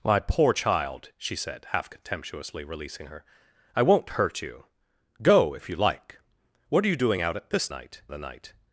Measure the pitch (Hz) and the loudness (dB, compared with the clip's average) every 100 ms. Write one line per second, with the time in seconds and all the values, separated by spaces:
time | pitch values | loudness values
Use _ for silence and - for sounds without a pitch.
0 | 113 101 - - 143 - 113 87 71 65 | 2 0 2 4 4 4 0 0 -2 -8
1 | - _ - 87 - 65 - 92 - - | -16 _ -10 -8 -8 -10 -6 -6 -6 -16
2 | - 87 - 76 - 82 73 80 73 - | -8 -8 -8 -12 -10 -10 -8 -10 -10 -12
3 | 76 76 _ _ _ _ _ - 131 196 | -14 -16 _ _ _ _ _ 2 4 4
4 | - - 92 - 71 60 - _ _ _ | 2 -2 0 -2 -10 -14 -20 _ _ _
5 | _ _ 135 202 82 65 - 82 101 71 | _ _ 6 6 4 -2 -8 0 0 0
6 | - - _ _ _ _ _ 156 208 151 | -12 -20 _ _ _ _ _ 2 2 2
7 | 123 95 85 90 _ 202 - 67 57 - | 2 2 0 -4 _ -4 -4 -8 -14 -20
8 | - 73 69 62 - _ _ | -14 -12 -10 -12 -20 _ _